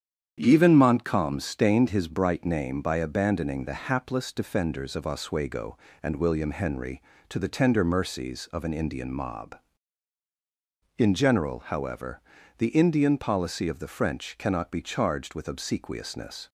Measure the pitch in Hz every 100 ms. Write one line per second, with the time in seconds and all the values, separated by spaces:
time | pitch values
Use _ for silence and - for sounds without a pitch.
0 | _ _ _ - 113 156 175 151 127 123
1 | - 104 76 69 - - 110 107 123 98
2 | 82 78 92 85 85 80 65 69 80 80
3 | 80 98 101 92 71 67 64 69 - 127
4 | - 127 - - - 107 82 69 67 82
5 | 76 71 - 80 69 60 55 - - -
6 | 76 71 85 80 78 71 90 67 64 65
7 | _ _ _ 101 92 - 131 110 85 90
8 | 92 - 64 62 - 85 82 78 78 65
9 | 64 67 65 55 53 - _ _ _ _
10 | _ _ _ _ _ _ _ _ _ -
11 | 110 90 139 113 73 60 - 76 65 62
12 | 64 - _ - - _ 117 156 175 151
13 | 143 143 - 101 85 - 85 73 76 -
14 | 104 65 - - 110 90 87 85 - -
15 | 101 71 - 78 76 69 - - - 58
16 | - - - - -